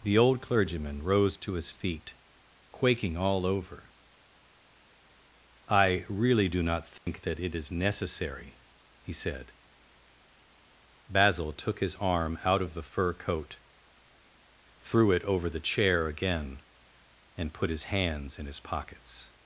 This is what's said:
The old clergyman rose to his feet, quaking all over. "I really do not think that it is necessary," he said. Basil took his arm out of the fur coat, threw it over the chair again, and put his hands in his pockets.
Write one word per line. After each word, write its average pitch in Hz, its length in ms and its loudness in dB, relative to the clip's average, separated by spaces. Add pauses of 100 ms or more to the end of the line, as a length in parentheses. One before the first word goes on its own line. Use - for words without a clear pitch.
The 104 140 4
old 123 240 6
clergyman 78 640 0
rose 98 340 4
to - 160 -6
his 85 160 -4
feet, - 460 -8 (560)
quaking 120 440 0
all 95 300 0
over. 92 460 -4 (1800)
"I 95 420 4
really 107 400 4
do 87 140 0
not 82 260 -2
think - 320 -8
that 80 180 -4
it 87 140 -4
is 80 160 -6
necessary," 85 880 -4 (460)
he 87 100 -8
said. 67 380 -6 (1600)
Basil 92 460 4
took - 280 -4
his 92 160 0
arm 82 460 0
out 92 200 2
of 87 100 -6
the 78 100 -8
fur 90 300 -2
coat, - 460 -6 (1200)
threw 113 300 4
it 87 120 2
over 90 280 0
the 80 80 -4
chair 87 480 2
again, 78 560 -4 (760)
and 80 160 -4
put - 160 -4
his 82 140 -4
hands 80 560 -4
in 73 80 -8
his 71 120 -10
pockets. - 720 -10 (120)